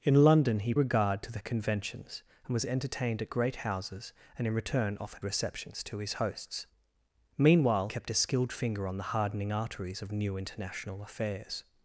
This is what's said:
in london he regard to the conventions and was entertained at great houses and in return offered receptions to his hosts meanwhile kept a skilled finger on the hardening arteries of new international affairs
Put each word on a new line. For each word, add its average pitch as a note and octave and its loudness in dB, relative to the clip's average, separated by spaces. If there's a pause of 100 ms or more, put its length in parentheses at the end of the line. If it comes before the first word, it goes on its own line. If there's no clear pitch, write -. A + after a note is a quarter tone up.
in C#3+ 8
london C#3+ 6
he A#2 -2
regard G#2+ 2
to - -12
the A2 -8
conventions - -4 (240)
and B2+ -2
was A2+ 0
entertained A#2+ -2
at G#2 -4
great B2 0
houses F#2+ -6 (260)
and A#2+ -2
in A2 2
return A2 0
offered - -10
receptions - -6
to - -8
his G#2 -6
hosts - -6 (680)
meanwhile C3 6
kept - -6
a A2+ -2
skilled B2+ 0
finger G2+ -2
on F#2+ -4
the F#2+ -6
hardening G#2 0
arteries G#2 -4
of G2 -8
new G#2 0
international F#2+ -8
affairs G#2 -6 (220)